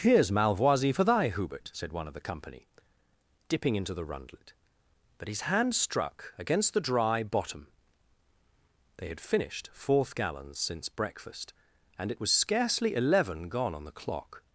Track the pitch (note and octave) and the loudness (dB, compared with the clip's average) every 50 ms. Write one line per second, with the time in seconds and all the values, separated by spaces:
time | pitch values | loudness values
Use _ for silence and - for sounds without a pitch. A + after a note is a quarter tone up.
0 | - A3+ B3+ G3+ B2+ F2 G2 G#2 G#2+ A2 G2+ F2+ B2 C#3+ C#3+ C3 C3 C#3 C3 - | 8 8 8 8 8 6 4 4 4 4 4 4 6 4 6 6 4 2 2 4
1 | F#3+ G3+ A#3+ A3+ E3+ A#2 F2+ E2 F#2+ - - - - - - - F2+ D#2+ D#2+ E2+ | 4 4 4 4 2 0 0 -2 -4 -4 -6 -12 -12 -14 -10 -8 -8 -6 -6 -6
2 | D#2+ D2+ - - - - A2 D2+ - - B1+ B1+ - _ _ - _ _ _ _ | -6 -6 -10 -8 -8 -6 -8 -8 -10 -14 -16 -16 -20 _ _ -20 _ _ _ _
3 | _ _ _ _ _ _ _ _ _ _ D#3+ D#3 - C#3 A2 G2+ F#2+ G2 F#2 E2+ | _ _ _ _ _ _ _ _ _ _ -4 0 0 0 0 0 -2 -4 -6 -6
4 | E2 D2 D2+ C#2 C2+ - - - _ - _ _ _ _ _ _ _ _ _ _ | -6 -6 -8 -10 -10 -14 -18 -20 _ -20 _ _ _ _ _ _ _ _ _ _
5 | _ _ _ _ - - G#2+ G2+ - D3 F3+ G#3+ A#3+ B3+ A3+ - - - - B2 | _ _ _ _ -10 -8 -8 -6 -4 0 0 2 2 0 0 0 -2 0 0 -2
6 | E2 C#2+ _ - - - - - - - D3+ G3+ G#3 - - G#3 D3+ B2+ B2+ A#2+ | -2 -2 _ -14 -18 -16 -12 -10 -2 0 0 2 2 0 0 0 0 2 2 2
7 | A2+ A2 A2+ A2+ A2+ G#2 - G#2+ F#2 - - D2 D2 - _ _ _ _ _ _ | 4 2 2 0 0 0 0 -2 -2 -2 -12 -14 -14 -18 _ _ _ _ _ _
8 | _ _ _ _ _ _ _ _ _ _ _ _ _ _ _ _ _ _ _ - | _ _ _ _ _ _ _ _ _ _ _ _ _ _ _ _ _ _ _ -12
9 | - - E2 - - - - G#3+ - - - - - - - - - - C#3 C#3 | -10 -10 -10 -10 -2 0 0 0 0 -2 -8 -12 -12 -14 -20 -10 0 4 4 4
10 | C3 - - - A2 F2 D2 C#2 C#2 C#2 - - - - E2+ D#2+ - - _ - | 4 0 -4 -4 -4 -4 -4 -8 -12 -12 -8 -6 -6 -6 -6 -8 -8 -10 _ -4
11 | G#2+ G2+ - - - - - - - - _ _ _ _ _ _ _ _ _ - | -4 -4 -4 -12 -16 -14 -12 -12 -14 -14 _ _ _ _ _ _ _ _ _ -6
12 | F#2 G#2 A#2 - A2 G2+ - - - - G#3 A#3 B3 A#3 - - A#3 A3 - A#2+ | -6 -6 -4 -4 0 2 2 2 4 2 2 2 2 0 0 0 0 0 2 2
13 | B2 C#3 F#3 G3 D3 G2 E2 D#2 E2+ F2 - B2 B2+ G#2 E2 D2 D2 D2 - - | 2 4 4 4 4 0 -4 -6 -6 -6 -2 -2 -2 -2 -2 -6 -10 -12 -14 -8
14 | - - F#2+ C#2+ - _ - - _ _ | -6 -6 -6 -6 -8 _ -20 -20 _ _